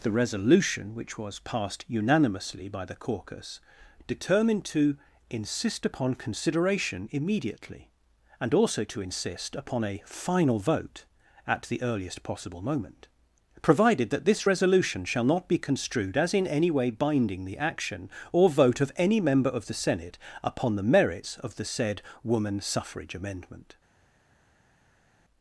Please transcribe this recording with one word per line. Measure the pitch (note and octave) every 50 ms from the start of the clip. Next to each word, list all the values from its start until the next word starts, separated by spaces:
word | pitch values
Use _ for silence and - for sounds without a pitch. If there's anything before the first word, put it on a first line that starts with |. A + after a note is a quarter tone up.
The | - A#2+
resolution | G2+ A#2 B2 A2 A2+ G2+ F#2+ A#2+ E3 G3 - - - - G2 G2+ A2
which | A#2 - - - -
was | A2 G#2 G2
passed | - _ - - A#2 G2+ F#2+ - - -
unanimously | - B2 A2 G#2 A#2 D3 D#3+ D3+ A#2 F#2+ F#2+ - - - - F2+
by | G2+ G#2 G2 F#2
the | F2 F#2+
caucus | _ - - A2+ F2 - - G2 - - - - - _ _ - - - - _ - -
determined | - A#2+ - - - F3+ G#3 A3 A3+ G#3+ G3 -
to | - - D#3 D3 D3 C#3+ C#3+ _ _ _ _ _ _
"insist | - A2+ G#2+ - - - - A3+ - - -
upon | G#3+ - - C3+ C3 B2
consideration | - - A2+ G#2 - - E3 D3 E3 F3 F#3+ G3+ F#3+ - - - F#2 G2 -
immediately" | - C#3+ C#3+ F#3 G#3+ G3 C3 G#2 - - - - - B1 - _ _ _ _ _ _ _ _ _ - _
and | C3 A#2
'also | C#3 F#3 A#3 G#3+ - - G#2+
to | - - A#2+
insist | F#2+ F#2 - - - G2+ F2 - - - -
upon | C3+ C3 - C3+ A#2+ A2+
a | G2+ G2 G2 -
final | - - - - - F3+ F3+ E3+ C3+ A#2
vote... | G#2+ G2 D#3 D#3+ A2 E2+ - _ - - _ _ _ _ _ _ - _
at | - A#2+ - - -
the | A#2+ A#2+ B2+
earliest | A#2+ A#2 G2+ F#2 F2 - - _
possible | - G#2+ - - G2 F2 F2 F#2+
moment.... | B2+ D#3 C#3 F#2 D2+ - _ - _ _ _ _ _ _ _ _ _ _ -
Provided, | - - D3+ D3+ G#3+ A#3+ G#3 A#2+ A#2+ G#2
That | - - -
this | F3+ A3 - -
resolution | G3+ F#3+ F3 F#3+ F#3 F#3+ F#3 E3 - - F#2+ F2+
shall | - - B2+ A#2
not | B2+ D#3+ F3 - -
be | F3+ -
construed | - - C3+ - - - - B2+ G2 F#2+ F#2+
as | C#3 E3 F3 -
in | G3+ F#3+
any | - D3 D3 E3 F3+
way | D#3 C3+ B2 B2
binding | A2+ - C#3+ D3+ D#3 C#3 A#2+ G2+ F#2+ F2+ F#2
the | F#2+ G2
action | - C#3+ D#3+ C#3+ - - - - F2+ G2 - - - - -
or | - F3 F#3 F#3+
vote | C#3 D3+ C#3 B2 A#2 -
of | C#3+ C3+ -
any | - F3 G3 A3+ A3+
Member | F3+ D3 C3+ C#3 A#2+ C3
of | B2 A#2+ -
the | - G#2+
Senate | - - D#3 B2 F2 E2 F2 - - - - - - -
upon | - - - - B2 G#2
the | G2+ F#2+ A2
merits | D#3 G3 E3+ G2 E2 G2+ - - - -
of | - A2+ -
the | - G#2+
said | - - - A#2+ G#2 G#2 F#2+ - - - - -
woman | A2 A#2 A2+ G#2+ G#2 G2+ G2+
suffrage | - - - A#2+ - - - - D#2+ D#2 -
amendment." | F2+ F#2 G2+ G2 F2+ E2 _ E2+ E2+ - _ - _ _ _ _ _ _ _ _ _ _ _ _ _ _ _ _ _ _ _ _ _ _ _ _ _ _ _ _ _ _ _ _ _